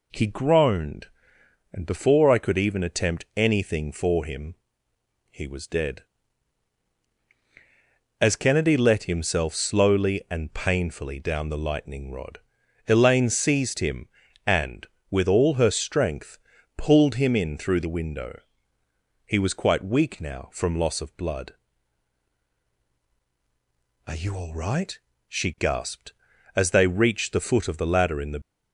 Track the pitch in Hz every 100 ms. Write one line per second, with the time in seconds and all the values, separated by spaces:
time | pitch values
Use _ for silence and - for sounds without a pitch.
0 | _ - 110 - 135 160 143 95 76 -
1 | - _ _ _ _ _ _ - 85 92
2 | 131 147 147 117 - 92 104 98 87 -
3 | 87 85 - - 110 104 92 80 76 -
4 | 90 85 76 67 76 - _ _ _ _
5 | _ _ _ - 71 69 - 82 76 64
6 | _ _ _ _ _ _ _ _ _ _
7 | _ _ _ _ _ - _ _ _ _
8 | _ _ 113 - 131 151 160 143 120 107
9 | - 85 80 87 80 - - 104 101 101
10 | 98 98 - 85 78 - - 92 87 -
11 | 67 69 - 76 76 76 76 76 - 69
12 | 69 65 - - _ _ _ _ - 113
13 | 127 127 120 - - 143 127 - 80 64
14 | - _ _ _ - 90 67 58 - _
15 | _ 95 92 101 147 131 113 - - 151
16 | 107 71 - - _ _ _ - - 151
17 | 147 117 135 117 82 73 - 90 82 85
18 | 82 69 60 - _ _ _ _ _ _
19 | _ _ _ 107 95 - 104 82 95 127
20 | 160 - 78 65 67 - 90 82 82 -
21 | 73 - 85 69 65 _ _ _ _ _
22 | _ _ _ _ _ _ _ _ _ _
23 | _ _ _ _ _ _ _ _ _ _
24 | - 78 98 98 85 80 85 147 190 -
25 | _ _ _ - 87 - 80 64 - -
26 | - _ _ _ _ - 92 101 95 90
27 | 120 110 - 95 - 120 95 78 82 90
28 | 90 73 71 73 - _ _